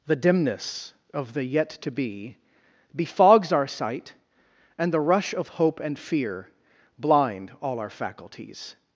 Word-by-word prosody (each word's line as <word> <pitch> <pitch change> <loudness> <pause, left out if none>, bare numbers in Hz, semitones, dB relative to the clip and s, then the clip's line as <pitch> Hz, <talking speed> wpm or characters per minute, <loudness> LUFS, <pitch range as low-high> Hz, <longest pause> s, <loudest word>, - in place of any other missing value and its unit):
The 155 - +3
dimness 175 +3 0 0.2
of 135 -5 -7
the 145 - -3
"yet 155 +5 0
to 150 - -6
be" 120 -3 -7 0.6
befogs 190 +3 +6
our 140 -1 +3
sight, - - -7 0.6
and 170 +1 -1
the 160 - +3
rush 180 +6 +2
of 180 - -5
hope 160 -2 +1
and 150 -2 -5
fear 135 - -4 0.5
blind 135 -11 +2
all 130 -4 -4
our 105 -1 -7
faculties. - - -11
150 Hz, 140 wpm, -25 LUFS, 130-165 Hz, 0.6 s, befogs